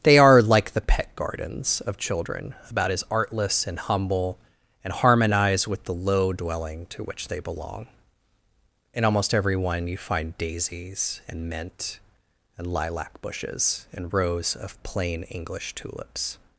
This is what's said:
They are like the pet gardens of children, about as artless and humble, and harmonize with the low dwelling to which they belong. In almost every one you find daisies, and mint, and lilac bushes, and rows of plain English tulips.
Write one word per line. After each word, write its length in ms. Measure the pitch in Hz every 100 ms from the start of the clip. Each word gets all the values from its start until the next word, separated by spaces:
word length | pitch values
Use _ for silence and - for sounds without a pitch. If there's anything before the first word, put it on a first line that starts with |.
They 140 | 156 143
are 240 | 139 131
like 300 | 107 110 -
the 100 | -
pet 340 | - - -
gardens 680 | - - - 87 - - -
of 160 | - 101
children, 580 | - 87 - 50 123 - -
about 220 | 104 95
as 120 | 92 -
artless 560 | 113 104 110 101 - -
and 100 | 87
humble, 600 | - 101 95 95 92 - _ _ _ _
and 100 | 95
harmonize 760 | - 127 117 110 101 101 95 -
with 160 | 95
the 100 | -
low 400 | 87 95 98 95
dwelling 520 | 92 85 82 80 80 85
to 160 | -
which 240 | - - -
they 120 | 82
belong. 480 | 87 82 78 101 120 _ _ _ _ _ _ _ _ _ _
In 100 | 123
almost 300 | 110 104 -
every 220 | 110 98 95
one 320 | 90 85 87
you 100 | 90
find 400 | - 87 80 -
daisies, 840 | 82 82 - 85 90 95 - - -
and 200 | 82 82
mint, 520 | 80 87 - - - _ _ _ _ _ -
and 80 | 87
lilac 560 | 85 80 82 - -
bushes, 640 | - - - - - - -
and 180 | 87 87
rows 440 | 98 87 85 - -
of 260 | 95 -
plain 420 | - 104 90 82
English 520 | - 90 82 92 - -
tulips. 640 | - - - - - - _